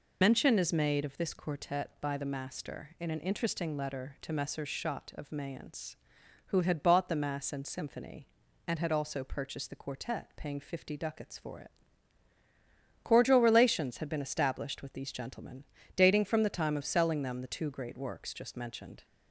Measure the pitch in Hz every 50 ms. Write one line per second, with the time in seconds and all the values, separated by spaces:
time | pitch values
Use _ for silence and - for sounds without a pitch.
0 | _ _ _ _ 190 202 233 - - 277 233 202 175 - 175 160 151 147 147 143
1 | 143 139 - - 170 - - - - 156 143 139 - - 147 143 - - _ _
2 | - 147 143 139 143 139 139 135 131 127 - - - - - - - 143 - _
3 | 175 165 160 160 - 180 208 - - 214 - - 175 160 151 143 139 135 135 131
4 | 127 139 139 _ - - 156 151 143 - - - 147 - - - - 165 143 135
5 | - - - - 147 - 156 147 139 139 135 - - - - - - - - _
6 | _ _ _ - - - - - _ - - 185 170 180 180 147 - 175 170 185
7 | 185 - 170 151 147 143 139 139 - - - 139 139 - - - - 143 - -
8 | 131 - - 131 135 _ _ _ _ _ _ _ _ - 170 143 170 160 156 151
9 | 151 - - 139 131 - - 147 139 - - 143 - - 147 _ - - 135 -
10 | - - 233 - - _ _ - - 147 143 143 - - - 156 - - 151 147
11 | 165 156 - - 123 _ - - _ 113 95 - - - _ _ _ _ _ _
12 | _ _ _ _ _ _ _ _ _ _ _ _ _ _ _ _ _ _ _ _
13 | _ - 226 233 240 254 269 254 233 233 220 226 254 240 - - 151 127 - -
14 | 156 143 156 147 139 - - - 151 135 131 - - 139 - - - 131 - 135
15 | 135 - - - 120 123 - - 87 - 117 131 - _ _ - - - - -
16 | 185 185 185 208 208 - - 220 220 202 - 180 165 151 151 147 135 - - 175
17 | 165 165 160 147 139 131 123 127 127 - - - 156 151 131 - 123 120 - 123
18 | 139 123 95 - - - - - 117 - - 123 120 117 - - - - 104 -
19 | - _ _ _ _ _